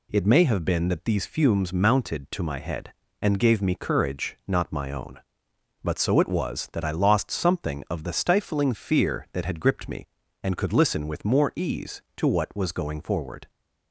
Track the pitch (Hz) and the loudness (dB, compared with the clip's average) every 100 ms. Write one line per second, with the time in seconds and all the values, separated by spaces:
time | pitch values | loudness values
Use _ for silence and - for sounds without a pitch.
0 | _ 104 92 139 160 101 80 85 90 87 | _ 0 4 4 6 2 2 2 2 0
1 | - 104 - - 143 101 95 90 104 131 | 0 -2 -2 0 2 4 2 2 2 2
2 | - 76 69 - 85 69 82 64 - _ | 0 -6 -6 -4 -4 -4 -6 -8 -8 _
3 | _ _ 104 101 117 110 98 90 - 147 | _ _ 0 4 4 4 2 -2 0 0
4 | 71 69 - - - 92 85 73 67 69 | 0 -4 -8 -10 -2 -2 0 -4 -4 -6
5 | 52 65 _ _ _ _ _ _ 87 82 | -8 -14 _ _ _ _ _ _ -4 -2
6 | - 110 180 87 62 60 - - 78 80 | 2 2 2 0 -2 -6 -8 -6 -4 0
7 | 101 104 - - 170 185 - 71 - 82 | 2 2 0 0 0 0 -2 -6 -6 -6
8 | 80 - - 196 - 151 143 117 - 156 | -4 -4 0 0 0 0 0 -2 0 2
9 | 85 60 - - 90 82 135 - - 53 | 2 -2 -6 -6 -4 0 0 0 -8 -10
10 | - _ _ _ 95 92 87 110 156 78 | -10 _ _ _ -4 -2 0 2 2 0
11 | 76 76 101 131 147 - 180 78 - - | -4 -4 0 2 0 -2 -4 -4 -8 -14
12 | _ - 147 90 80 101 90 - 76 78 | _ -2 0 0 -2 -2 -2 -2 -4 -6
13 | - 92 65 - - _ _ _ _ | -2 -4 -4 -12 -16 _ _ _ _